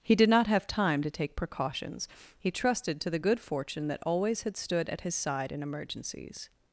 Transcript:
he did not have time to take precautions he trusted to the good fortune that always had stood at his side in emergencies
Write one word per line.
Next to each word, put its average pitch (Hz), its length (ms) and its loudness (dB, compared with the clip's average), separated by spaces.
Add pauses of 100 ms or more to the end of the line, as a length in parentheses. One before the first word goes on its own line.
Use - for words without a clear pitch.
he 226 120 6
did 214 140 8
not 226 180 6
have 208 180 4
time 165 380 2
to 151 80 0
take 147 240 -4
precautions - 720 -4 (320)
he 185 120 0
trusted 185 500 0
to - 80 -4
the 160 100 0
good 202 220 2
fortune 151 500 -4
that 143 140 -2
always 190 400 0
had 202 140 -4
stood 170 320 -2
at - 120 -6
his 175 140 -4
side 135 360 -2
in 147 120 -6
emergencies - 880 -8 (240)